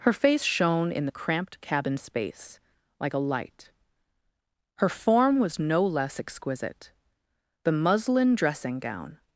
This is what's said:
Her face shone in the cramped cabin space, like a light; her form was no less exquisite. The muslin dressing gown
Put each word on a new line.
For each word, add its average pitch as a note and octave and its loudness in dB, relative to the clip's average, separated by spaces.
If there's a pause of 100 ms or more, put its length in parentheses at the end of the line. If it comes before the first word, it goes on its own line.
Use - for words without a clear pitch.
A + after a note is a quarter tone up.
Her A#3+ 4
face C#4+ 2
shone E3+ 0
in D3 -2
the C#3 -6
cramped E3+ -4
cabin C#3 -2
space, - -8 (400)
like C#3+ -4
a C#3 0
light; - -8 (1040)
her F#3+ 2
form C4 4
was F#3+ 0
no D#3+ 2
less C#3+ -2
exquisite. - -8 (720)
The D#3+ 4
muslin A3 4
dressing D3 -2
gown A#2 -8 (180)